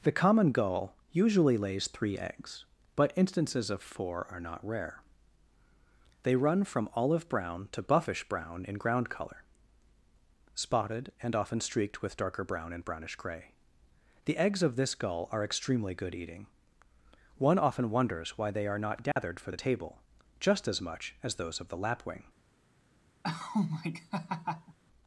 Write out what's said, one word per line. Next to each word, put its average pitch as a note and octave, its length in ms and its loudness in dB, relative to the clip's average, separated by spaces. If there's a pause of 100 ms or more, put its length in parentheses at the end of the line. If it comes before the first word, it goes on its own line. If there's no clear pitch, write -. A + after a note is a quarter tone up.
The D#3 80 4
Common G3+ 400 6
Gull G2 440 0 (160)
usually E3+ 460 6
lays G2 300 0
three G2+ 300 0
eggs, - 480 -10 (300)
but C#3+ 200 4
instances D#3 540 2
of G2 140 -2
four F2+ 480 -4
are F2+ 80 -10
not E2+ 260 -6
rare. G#2 380 -4 (1200)
They B2+ 120 4
run D3+ 280 4
from A#2 320 -2
olive D3 340 2
brown F2+ 420 -2
to - 120 -6
buffish D3 440 2
brown E2+ 380 -4
in G2+ 140 -6
ground A#2+ 320 0
colour, - 320 -10 (1120)
spotted A2+ 560 -2 (100)
and A#2 140 -2
often A2 260 0
streaked - 400 -2
with - 160 -6
darker F#2+ 260 -2
brown E2+ 300 -6
and E2+ 100 -10
brownish D#2+ 320 -8
gray. E2+ 380 -10 (720)
The D3 120 0
eggs F#3+ 260 2
of C3+ 120 2
this C3 200 0
Gull F2 360 -2
are G#2+ 120 0
extremely G#2+ 500 0
good F2+ 220 -4
eating. F2+ 320 -10 (920)
One D#3+ 220 6
often B2+ 320 2
wonders G#2+ 480 0
why G#2+ 100 0
they G#2 160 -2
are G2+ 140 -2
not G#2+ 240 -4
gathered A#2 360 -2
for - 120 -8
the G2 80 -6
table, G#2+ 480 -2 (380)
just G3 280 2
as G2+ 140 -2
much E2 400 -8
as B2 140 -4
those E2 220 -6
of E2 100 -12
the F2 100 -8
Lapwing. F#2 460 -6 (2750)